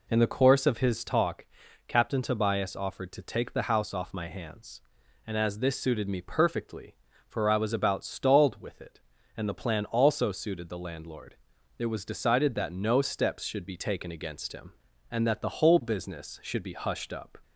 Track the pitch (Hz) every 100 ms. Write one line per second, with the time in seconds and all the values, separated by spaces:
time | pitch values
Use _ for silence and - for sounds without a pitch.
0 | - 117 117 - 131 135 - 120 127 113
1 | - 120 90 - - - - - - 120
2 | 117 135 127 117 101 98 95 - 98 -
3 | 92 - - 117 120 127 110 110 107 95
4 | 90 92 82 92 82 - - - _ _
5 | _ _ - 110 107 101 127 - 131 110
6 | 98 92 - - 170 107 - 78 - _
7 | _ _ _ 113 107 107 107 104 104 98
8 | - - 131 139 147 - 85 - - _
9 | _ _ _ - 104 98 120 107 104 117
10 | 143 - 113 95 107 90 85 87 87 82
11 | 80 76 64 - _ _ _ - 117 110
12 | - 104 123 123 143 104 87 90 107 127
13 | 139 - 110 - - 104 90 87 - 98
14 | 87 82 80 76 - - 95 _ _ _
15 | - 117 117 107 98 - 160 170 117 101
16 | 95 78 - - - 113 92 85 107 90
17 | - 76 - - _